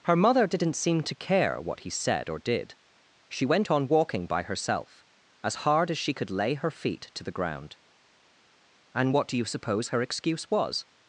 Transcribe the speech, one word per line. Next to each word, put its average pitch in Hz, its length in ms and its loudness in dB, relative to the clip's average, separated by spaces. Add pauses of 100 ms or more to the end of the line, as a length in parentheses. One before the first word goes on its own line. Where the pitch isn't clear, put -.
Her 170 120 4
mother 220 320 6
didn't 170 280 0
seem 165 280 2
to 139 120 -4
care 104 460 0
what 82 200 -6
he - 80 -8
said 87 400 -2
or 80 100 -4
did. - 360 -2 (540)
She - 160 -2
went 170 240 2
on 143 180 2
walking 143 380 2
by 85 180 -2
herself, - 640 -4 (380)
as - 200 -4
hard 160 280 4
as 151 60 -2
she - 160 -2
could 98 180 -4
lay 104 240 0
her 151 160 -2
feet - 420 -6
to - 100 -12
the 95 80 -6
ground. 76 460 -6 (1160)
And 131 220 2
what 143 140 2
do - 80 -4
you 117 80 0
suppose 110 460 -4
her 120 120 0
excuse - 480 -4
was? 139 360 -2 (220)